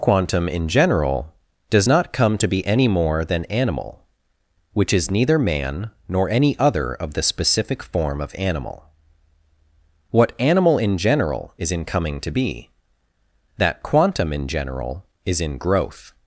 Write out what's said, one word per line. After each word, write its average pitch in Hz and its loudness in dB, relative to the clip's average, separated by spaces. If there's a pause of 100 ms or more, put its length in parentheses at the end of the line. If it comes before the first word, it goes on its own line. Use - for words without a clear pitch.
'Quantum 92 0
in 82 -2
general' 80 0 (380)
does 104 4
not 139 2
come 110 2
to 101 2
be 95 0
any 120 2
more 82 2
than 82 -2
'animal' 104 -4 (720)
which 101 2
is 82 0
neither 127 2
man 80 -2 (160)
nor 92 0
any 131 2
other 80 0
of 78 -8
the 82 -2
specific - -2
form 73 -2
of 73 -8
animal: 80 -4 (1200)
what 117 4
'animal 165 4
in 101 0
general' 85 0
is 90 -4
in 85 -2
coming 78 -2
to - -6
be, 76 -4 (880)
that - 0
'quantum 151 0
in 71 -4
general' 67 -6 (220)
is 87 -2
in 76 -4
growth. - -2 (120)